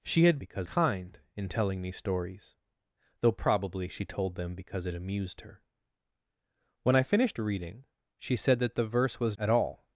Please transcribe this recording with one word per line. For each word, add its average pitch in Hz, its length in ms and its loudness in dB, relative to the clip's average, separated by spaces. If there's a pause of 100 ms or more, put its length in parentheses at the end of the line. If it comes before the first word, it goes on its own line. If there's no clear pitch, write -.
She - 200 4
had 165 160 6
because 98 300 -6
kind 101 560 -2 (160)
in 98 140 -4
telling 95 320 0
me 90 100 -4
stories, 92 640 -6 (640)
though 120 100 6
probably 95 560 -2
she - 180 -6
told 95 300 -4
them 87 200 -4
because 90 300 -6
it 90 80 -2
amused 95 480 -6
her. - 220 -20 (1200)
When 214 120 4
I 131 80 6
finished 214 360 2
reading, 101 460 -4 (320)
she - 180 -2
said 123 240 2
that 120 160 -2
the 117 100 2
verse 120 340 0
was 110 180 0
at 107 120 0
all. 107 460 0